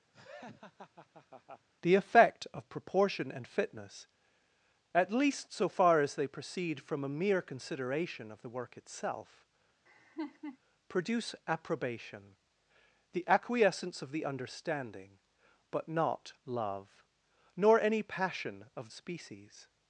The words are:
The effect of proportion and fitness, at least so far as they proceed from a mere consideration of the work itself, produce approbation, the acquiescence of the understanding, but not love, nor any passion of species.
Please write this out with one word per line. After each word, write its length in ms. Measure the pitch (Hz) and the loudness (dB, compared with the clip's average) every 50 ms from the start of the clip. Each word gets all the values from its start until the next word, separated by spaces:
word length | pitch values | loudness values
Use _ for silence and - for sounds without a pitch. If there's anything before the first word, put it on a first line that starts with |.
| _ _ _ - - 523 622 - - 220 - - - 196 _ _ 196 _ _ 175 151 _ _ 160 - _ 135 123 _ - 135 - _ _ _ _ | _ _ _ -20 -20 -18 -18 -16 -16 -18 -18 -18 -20 -20 _ _ -20 _ _ -20 -20 _ _ -20 -20 _ -20 -20 _ -18 -20 -20 _ _ _ _
The 120 | - 170 180 | 4 6 6
effect 520 | 202 190 - - 233 208 165 - - - - | 6 6 8 10 10 10 10 6 -8 -16 -12
of 160 | - 143 - _ | -12 -14 -14 _
proportion 640 | - 139 _ - - 185 202 196 - - 147 131 | -12 -12 _ -2 2 2 2 2 2 -4 -6 -6
and 160 | 139 135 120 - | -6 -10 -12 -4
fitness, 580 | - - 196 - - 110 101 98 - - - _ _ _ _ _ _ _ _ _ _ _ _ _ _ _ _ _ - | -2 -2 -2 -2 -6 -16 -16 -16 -18 -20 -20 _ _ _ _ _ _ _ _ _ _ _ _ _ _ _ _ _ 2
at 180 | 170 185 180 | 2 2 4
least 400 | 208 247 285 277 262 - - _ | 2 2 2 2 0 -2 -12 _
so 160 | - - 190 170 | -2 -2 -2 0
far 320 | - - 190 175 165 156 | 4 4 6 6 8 6
as 160 | 143 139 - | 4 2 0
they 120 | - 143 135 | -4 -4 -4
proceed 520 | - 156 131 - - 190 180 165 151 123 | -4 -12 -14 -10 -6 -4 -4 -4 -4 -6
from 240 | - - 165 143 139 | -6 -8 -6 -4 -4
a 40 | 139 | -6
mere 340 | 143 151 180 208 196 180 | -4 -2 0 2 2 0
consideration 880 | - - 143 123 - - 170 131 131 123 135 156 180 175 - - 120 107 | 0 -4 -12 -12 -8 -8 -8 -6 -4 -4 -2 -2 -4 -4 -8 -14 -14 -16
of 120 | 107 - | -16 -14
the 80 | - 123 | -14 -10
work 280 | 113 127 120 - - | -8 -8 -10 -10 -14
itself, 680 | 107 _ - - - - 190 - 110 104 - - _ _ _ _ _ _ _ _ _ _ - - - _ _ _ 320 311 285 - _ - 294 247 _ _ _ _ _ _ _ | -20 _ -16 -12 -8 -6 -6 -6 -6 -10 -16 -20 _ _ _ _ _ _ _ _ _ _ -20 -20 -20 _ _ _ -10 -10 -10 -10 _ -14 -14 -14 _ _ _ _ _ _ _
produce 460 | - 185 160 - 226 240 - - - - _ | -4 -4 -2 0 -2 -2 -2 -6 -12 -10 _
approbation, 880 | - 160 160 - - 170 131 - 127 117 110 - - - 104 98 101 95 _ _ _ _ _ _ _ _ _ _ _ _ _ _ _ | -4 -4 -4 -2 -6 -4 -4 -4 -6 -6 -8 -12 -16 -16 -16 -18 -20 -20 _ _ _ _ _ _ _ _ _ _ _ _ _ _ _
the 120 | - 180 170 | -6 -6 4
acquiescence 760 | 165 180 190 - - 240 240 214 190 - - - 180 - - | 4 4 4 4 0 2 4 4 4 4 0 -8 -10 -8 -10
of 80 | 165 131 | -12 -8
the 140 | 139 160 - | -6 -6 -4
understanding, 920 | 147 139 127 127 113 - - _ 175 156 143 127 113 98 98 95 98 98 _ _ _ _ _ _ _ _ _ _ _ | -4 -6 -6 -8 -10 -12 -10 _ -4 -4 -4 -6 -8 -10 -16 -18 -18 -20 _ _ _ _ _ _ _ _ _ _ _
but 180 | - 147 - - | -6 -6 -4 -2
not 440 | 160 165 160 127 117 - _ - - _ _ | -2 0 0 0 0 -4 _ -20 -20 _ _
love, 600 | 135 123 120 110 101 98 98 98 - _ _ _ _ _ _ _ _ _ _ _ _ _ | -6 -4 -4 -2 -4 -4 -6 -10 -16 _ _ _ _ _ _ _ _ _ _ _ _ _
nor 240 | 180 196 214 220 226 | 4 6 8 8 8
any 220 | - 214 220 220 | 6 2 2 0
passion 640 | 208 - - 170 190 180 - - - 123 101 98 104 120 _ | -2 -4 -4 -2 -2 -2 -2 -6 -8 -8 -10 -10 -18 -16 _
of 120 | 143 120 110 | -14 -14 -14
species. 760 | - - _ - 175 156 - - 113 98 101 107 - - - _ _ _ _ | -16 -16 _ -10 -10 -10 -10 -16 -18 -18 -18 -20 -20 -20 -20 _ _ _ _